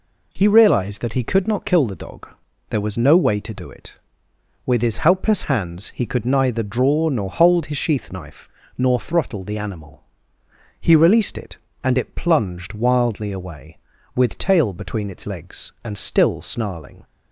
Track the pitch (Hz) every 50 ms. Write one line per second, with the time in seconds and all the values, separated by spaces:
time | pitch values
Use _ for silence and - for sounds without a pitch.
0 | _ _ _ _ _ _ _ - 196 208 202 226 226 202 135 101 92 101 104 -
1 | - 113 - 127 117 - - 190 185 220 214 - _ - 180 175 135 107 95 -
2 | - - - - - - - _ _ _ _ _ _ _ 117 110 101 107 101 113
3 | 117 135 160 185 160 120 104 104 - - 101 - 87 69 - - _ - - _
4 | _ _ _ _ _ _ _ _ _ _ _ _ _ - 123 117 120 117 - -
5 | - 160 190 190 - - 214 - - - 139 110 90 87 85 87 - - - -
6 | 123 - - 123 104 123 135 139 135 127 113 113 110 101 101 120 127 139 147 156
7 | 165 160 139 113 98 95 - - 170 180 180 175 156 - 151 - - - 151 120
8 | - - 95 90 78 73 - - - _ _ _ _ _ _ - 127 127 127 120
9 | - - 165 175 143 - - 98 92 98 107 107 104 101 92 80 76 73 - -
10 | _ _ _ _ _ _ _ _ _ _ _ _ _ _ _ _ - - 165 151
11 | 160 170 214 233 208 - - 101 - - - _ _ _ _ _ - 131 123 127
12 | 110 _ _ - - 170 170 143 107 90 90 87 87 - - 104 113 123 127 123
13 | 123 120 107 - 110 104 98 92 87 90 78 71 65 80 - _ _ _ _ _
14 | _ _ _ 127 127 120 - - - - 196 175 131 104 92 87 98 - - 110
15 | 104 101 95 - - 104 98 85 85 87 - - - - _ _ _ 107 104 -
16 | - - - - 170 117 87 78 - - - 120 110 101 90 82 73 - 73 -
17 | - _ _ _ _ _